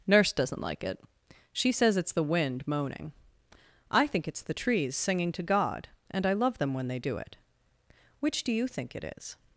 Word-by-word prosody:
Nurse 205 0 +8
doesn't - - -1
like - - -5
it. - - -4 0.5
She 255 - +3
says 230 -5 +5
it's 180 -1 0
the 165 - +2
wind 145 -5 0
moaning. 145 0 -3 0.8
I 285 - +6
think 185 - -2
it's 160 - -6
the 155 - -5
trees 155 - 0
singing 175 -1 +1
to 180 - -6
God, 200 +3 +1 0.2
and 195 0 -1
I 190 - +4
love 245 +4 +1
them 140 -2 0
when 130 -1 -3
they 125 0 -4
do - - -3
it. - - -12 0.8
Which 300 +1 0
do 245 - 0
you 235 +3 +1
think - - -8
it - - -9
is?" - - -12
180 Hz, 200 wpm, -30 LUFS, 145-220 Hz, 0.8 s, Nurse